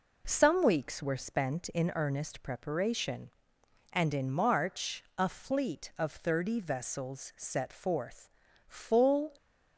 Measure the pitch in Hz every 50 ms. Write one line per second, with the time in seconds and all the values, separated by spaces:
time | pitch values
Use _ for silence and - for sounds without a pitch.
0 | _ _ _ _ _ - - - 294 294 339 370 359 240 180 147 123 - - -
1 | 151 139 135 127 - - _ 147 135 131 143 175 - - - 170 165 175 - 165
2 | 151 143 139 139 147 - - - - - 127 - - 151 151 165 196 226 233 -
3 | - - 123 120 123 123 _ _ _ _ _ _ _ _ _ _ _ - - 185
4 | 170 151 147 139 131 131 131 156 202 247 214 147 151 190 - - - - - -
5 | _ _ _ - 185 180 - - - - 269 277 277 220 147 - - - - -
6 | 165 147 - - - 170 160 165 175 202 233 233 185 156 139 123 123 - - 139
7 | 131 131 135 131 - - _ - - - - 143 127 - - - - 190 175 139
8 | 117 - - - - _ _ _ _ _ _ _ _ - - - - - 226 233
9 | 254 269 285 285 294 311 - - _ _ _ _ _ _ _